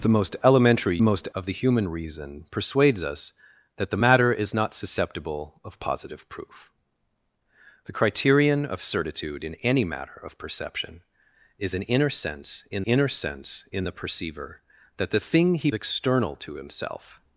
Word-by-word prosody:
The 110 - +1
most 105 -5 +3
elementary 120 -8 +6
most 105 -5 +3
of 95 -1 -7
the 95 - -4
human 115 -2 +1
reason 75 -2 -10
persuades 135 -1 +3
us 70 -1 -4 0.4
that - - -4
the 105 +2 -1
matter 120 0 +7
is 105 -2 -3
not 110 -1 -1
susceptible 75 0 -3
of - - -17
positive - - -7
proof. - - -17 1.2
The - - -14
criterion 145 +1 +3
of - - -7
certitude 75 -2 -3
in 80 0 -8
any 125 0 +3
matter 85 - -9
of - - -15
perception 80 +2 -6 0.6
is 95 -2 -3
an 95 - -3
inner 130 +7 +2
sense 75 - -1
in 100 -1 -3
inner 125 +7 +2
sense 70 - -3
in 95 -1 -3
the 90 - -5
perceiver 80 -3 -5 0.3
that - - -4
the 105 - +2
thing 170 +6 +3
he 150 -2 0
external 110 - 0
to - - -11
himself. - - -6
105 Hz, 155 wpm, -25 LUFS, 80-130 Hz, 1.2 s, matter